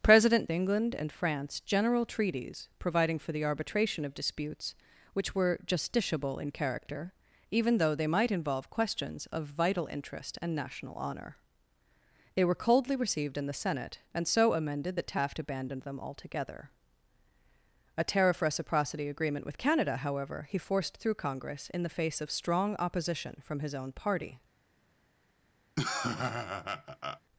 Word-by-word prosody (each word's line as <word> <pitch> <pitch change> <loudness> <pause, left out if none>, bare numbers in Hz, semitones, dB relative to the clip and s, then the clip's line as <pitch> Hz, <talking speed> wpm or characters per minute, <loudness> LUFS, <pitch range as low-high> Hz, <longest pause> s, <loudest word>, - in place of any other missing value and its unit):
President 225 0 +10
England 200 +7 +2
and 150 0 -4
France 145 -5 -1
general 235 +4 +3
treaties 185 - -3
providing 165 -2 +3
for 160 +1 -6
the 150 0 -1
arbitration 155 +3 +1
of 140 - -7
disputes 150 0 -3 0.4
which 195 - -1
were 180 -2 +3
"justiciable" 160 - 0
in 145 - -4
character 145 +5 -4 0.4
even 230 +2 +4
though 155 -6 +4
they 155 0 0
might 210 +8 +4
involve 140 -8 -1
questions 205 - -1
of 160 -1 -4
"vital 170 +3 +1
interest 145 - -7
and 170 -1 -2
national 145 -3 -6
honor." 70 +1 -7 1.0
They 185 -1 +5
were 180 - +4
coldly 255 +7 +4
received 150 - 0
in 145 -1 -2
the 140 - -3
Senate 140 - -2 0.2
and 170 0 -1
so 225 +6 +7
amended 155 +3 -2
that 170 - -3
Taft 140 +2 -1
abandoned 135 -3 -5
them 140 -1 -8
altogether. - - -7 1.3
A - - +3
tariff 185 -3 +4
reciprocity 150 -2 +1
agreement 145 0 -2
with 145 - -8
Canada, 305 - +3
however, 140 +1 -4
he 190 - 0
forced 195 -1 -1
through 220 -1 0
Congress 140 -3 -5
in 175 - -2
the 170 - -1
face 160 -2 -1
of 150 - -5
strong 185 +7 +2
opposition 175 -4 -2
from 145 +1 -6
his 150 -1 -4
own 135 -1 -6
party. 155 -8 -2
160 Hz, 140 wpm, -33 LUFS, 145-195 Hz, 1.3 s, President